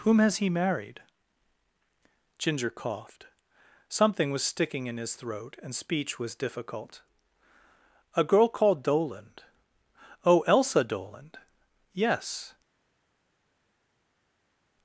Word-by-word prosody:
"Whom 220 0 +5
has 215 -3 +5
he 200 -3 0
married?" 175 - -2 1.4
Ginger 140 -8 -1
coughed. - - -10 0.6
Something 200 -9 +2
was 140 -2 -1
sticking 150 -7 -1
in 120 -1 -7
his 115 0 -3
throat, 115 -2 -10
and 130 -6 -8
speech 145 +3 -3
was 120 -2 -6
difficult. - - -9 1.1
"A 165 - +4
girl 200 +9 +6
called 200 - +2
Doland." 150 0 -2 0.8
"Oh, 175 -1 +7
Elsa 265 +9 +5
Doland?" - - -10 0.6
"Yes." - - -2
160 Hz, 95 wpm, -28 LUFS, 125-200 Hz, 1.4 s, Oh